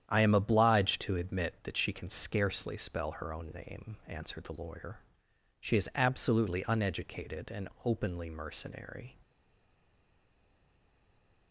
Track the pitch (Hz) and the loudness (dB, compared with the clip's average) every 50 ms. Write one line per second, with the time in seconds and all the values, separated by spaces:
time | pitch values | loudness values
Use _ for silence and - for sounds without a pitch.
0 | _ - 107 110 110 107 104 101 101 - 110 107 113 117 113 107 101 - - - | _ 2 4 6 6 8 6 6 6 6 6 6 8 8 6 6 4 4 0 -2
1 | - - 95 87 87 95 95 95 85 - - _ - - - - - - 95 - | -2 -2 -2 -2 -2 -2 -2 -2 -2 -2 -6 _ -10 -4 -2 -2 -2 -2 -2 -6
2 | - 87 - - - - - 107 101 98 - - - 104 104 104 - - - 85 | -2 2 4 4 4 4 2 2 2 2 2 0 -2 -2 -4 -4 -6 -4 -4 -4
3 | 78 76 78 - - 80 80 80 82 80 - - - - - - - - 110 - | -4 -4 -4 -6 -6 -6 -6 -8 -8 -10 -12 -12 -12 -12 -12 -12 -10 -12 -14 -14
4 | - - - 78 78 - - 80 - - 78 78 82 82 80 80 - 85 - - | -12 -10 -10 -8 -8 -8 -8 -10 -10 -10 -10 -10 -10 -10 -10 -10 -10 -12 -12 -14
5 | - _ _ _ _ _ _ _ _ _ _ _ - - 120 104 92 - - - | -18 _ _ _ _ _ _ _ _ _ _ _ -2 0 2 2 2 0 0 2
6 | 127 127 135 - - - 113 113 113 95 87 92 - - 113 110 104 95 87 - | 2 2 2 2 2 4 4 4 4 2 -2 -2 0 0 2 2 2 0 0 -4
7 | - - - - - - 78 82 90 - 104 104 95 - - - - 120 113 - | -8 -6 -8 -10 -8 -8 -8 -8 -8 -8 -8 -8 -8 -10 -12 -4 -2 -2 0 0
8 | - 95 87 87 85 82 80 80 76 76 - - - - - - - - - - | -2 -4 -4 -4 -6 -8 -8 -8 -8 -4 -4 -4 -4 -4 -8 -10 -12 -12 -12 -12
9 | - 127 - - - _ _ _ _ _ _ _ _ _ _ _ _ _ _ _ | -14 -14 -18 -20 -20 _ _ _ _ _ _ _ _ _ _ _ _ _ _ _
10 | _ _ _ _ _ _ _ _ _ _ _ _ _ _ _ _ _ _ _ _ | _ _ _ _ _ _ _ _ _ _ _ _ _ _ _ _ _ _ _ _
11 | _ _ _ _ _ _ _ _ _ _ | _ _ _ _ _ _ _ _ _ _